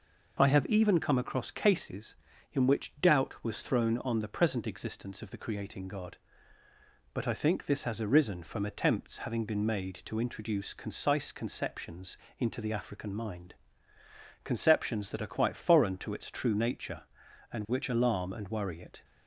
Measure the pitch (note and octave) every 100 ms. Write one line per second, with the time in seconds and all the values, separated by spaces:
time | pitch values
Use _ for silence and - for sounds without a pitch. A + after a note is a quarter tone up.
0 | _ _ _ - C#3 D3 C#3+ G#3+ G#3+ F3
1 | - B2+ B2 C3 - - G#3+ F#3+ - G2+
2 | - - _ - _ C3+ B2+ C#3+ - -
3 | F3+ C#3+ - - A#2 - - B2 A2+ A#2
4 | B2+ A2+ G#2+ - E3 B2 G#2+ G2 A#2 -
5 | - - - A2+ - G#2 G2 G2 F#2+ G2
6 | F2+ - _ _ _ - _ _ - _
7 | _ C3 A#2+ A2 D3 F#3 - C#3 B2 G#2+
8 | G#2 C#3+ B2+ F2 E2+ A2+ G#2 - E3 A2+
9 | - - - A#2 G#2+ G#2 G#2+ G#2+ F#2+ F#2
10 | - A2 A#2+ - G#2+ G2+ G2 - A#2 -
11 | - D3 - - G#2 - C3+ - - E2+
12 | F#2 - - _ A#2 - G#2+ G#2+ - G2+
13 | G#2+ G2+ A2+ F2+ F2+ - _ _ _ -
14 | - - - - - A#2 - D#3+ - A2
15 | G2+ - G#2+ - A#2 - - E3 G2+ F#2
16 | - G2+ - - B2 G#2 A#2 - - E2
17 | - - - - - A#2 G#2 C3 C3 A#2
18 | B2 G2 F2+ A2 F#2+ A2 G2 E2 F2+ -
19 | _ _